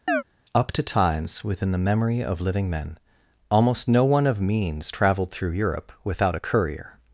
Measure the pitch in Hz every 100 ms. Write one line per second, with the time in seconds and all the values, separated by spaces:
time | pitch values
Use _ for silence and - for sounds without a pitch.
0 | - 640 - _ _ - - - 147 110
1 | 90 78 80 - 107 95 95 90 95 107
2 | 113 120 - 90 90 98 95 80 73 78
3 | _ _ _ _ _ 107 120 123 - 120
4 | 135 143 143 107 98 110 92 76 - -
5 | 98 95 90 - 90 87 107 - - -
6 | 104 90 95 85 - 117 80 73 - -
7 | _